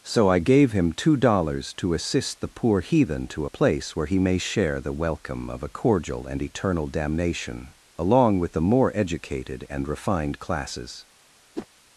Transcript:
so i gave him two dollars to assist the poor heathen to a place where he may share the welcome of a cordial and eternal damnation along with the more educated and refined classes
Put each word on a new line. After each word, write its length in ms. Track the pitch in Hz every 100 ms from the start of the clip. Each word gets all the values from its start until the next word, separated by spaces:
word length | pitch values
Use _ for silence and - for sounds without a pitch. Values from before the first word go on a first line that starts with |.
so 260 | - 120 98
i 100 | 92
gave 320 | 85 135 139
him 220 | 107 85
two 220 | 80 165
dollars 600 | 143 123 101 78 69 65
to 180 | - 90
assist 480 | 80 - 135 - -
the 60 | -
poor 340 | - 120 98
heathen 460 | - 165 107 69 64
to 180 | -
a 100 | 71
place 440 | - 139 73 - 85
where 100 | 76
he 120 | 95
may 200 | 92 92
share 400 | - - 85 69
the 140 | 69
welcome 580 | 71 82 76 - 64 60
of 120 | 62
a 60 | 73
cordial 560 | - 131 95 73 62 65
and 140 | 69
eternal 460 | 71 - 101 85 71
damnation 880 | 78 76 78 87 80 - 60 65 - _ -
along 380 | 90 127 120 95
with 140 | 85
the 80 | 80
more 320 | 85 127 110 104
educated 720 | 92 80 - 69 64 64 -
and 200 | 71 69
refined 500 | 73 - 92 73 69
classes 680 | - 82 67 - 60 - - _ _ _ _ - - _ _